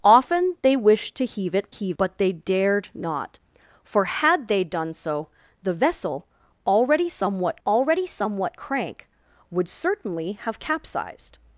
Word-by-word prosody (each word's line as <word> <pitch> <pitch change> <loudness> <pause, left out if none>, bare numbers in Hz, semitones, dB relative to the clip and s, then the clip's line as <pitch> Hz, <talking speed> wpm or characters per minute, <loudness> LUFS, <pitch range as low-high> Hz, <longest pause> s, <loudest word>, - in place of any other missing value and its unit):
Often 345 - +7
they 265 0 +6
wished 215 -4 +4
to 260 - 0
heave 200 -6 -5
it 195 +1 +1
heave, 190 -6 -6
but 190 -1 -1
they 190 -2 +3
dared 195 +3 +1
not; - - -6 0.5
for 205 -3 +2
had 305 - +3
they 200 -3 +2
done 160 -2 -4
so 155 -1 -4 0.3
the 185 -1 -1
vessel, 305 - 0 0.4
already 295 - +4
somewhat 190 - -1
already 310 - +3
somewhat 200 - -3
crank, 275 0 -5 0.4
would 180 0 -1
certainly 195 - -3
have 225 -1 -5
capsized. 310 0 -4
205 Hz, 140 wpm, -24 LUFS, 185-275 Hz, 0.5 s, Often